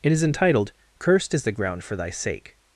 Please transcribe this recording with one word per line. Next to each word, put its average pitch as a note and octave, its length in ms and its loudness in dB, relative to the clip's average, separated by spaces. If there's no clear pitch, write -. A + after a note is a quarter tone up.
It D3 80 4
is D#3+ 120 2
entitled: D3+ 480 2
Cursed - 360 2
is D#3 100 -2
the A2+ 80 -2
ground F#2 320 -4
for - 120 -8
thy F2 140 -6
sake. - 480 -8